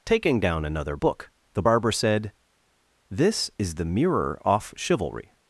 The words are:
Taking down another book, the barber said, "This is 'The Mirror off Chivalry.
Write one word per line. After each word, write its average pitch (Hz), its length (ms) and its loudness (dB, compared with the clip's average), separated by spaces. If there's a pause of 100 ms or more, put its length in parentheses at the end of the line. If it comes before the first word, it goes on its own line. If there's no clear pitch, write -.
Taking 185 340 2
down 85 260 0
another 76 320 -4
book, - 380 -2 (240)
the 98 80 -2
barber 117 300 2
said, 110 420 0 (760)
"This 156 480 0
is 87 180 -4
'The 85 100 -4
Mirror 92 580 0
off 101 320 0
Chivalry. 78 600 -4 (140)